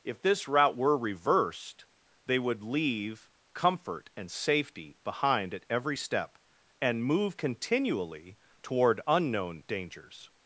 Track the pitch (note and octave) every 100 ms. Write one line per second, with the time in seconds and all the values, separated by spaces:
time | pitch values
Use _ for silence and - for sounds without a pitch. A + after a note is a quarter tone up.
0 | - A2+ F#3 G3 - C#3+ C#3+ B2 C3+ D3
1 | A2+ F#2+ G2 F3+ F#2+ - - - - _
2 | _ _ - B2+ B2 A2 G#2+ C#3+ D3+ A2
3 | G#2 A2 - _ _ - F3 F3+ - E2
4 | - - F2+ - - D3 C#3 - D#2 -
5 | - - C#3 B2 F#2 F#2+ _ A#2+ C#3 C#3
6 | - A2 E2 _ _ _ _ _ C3 A#2
7 | B2 E3+ G#3 - C#3+ A#2+ - B3 C4+ A#2
8 | F2 D#2 F2 G#2 _ _ - B2+ B2 G#2+
9 | - E3 D#3 G#2+ F2+ D#2+ - G2+ F2 -
10 | - - - _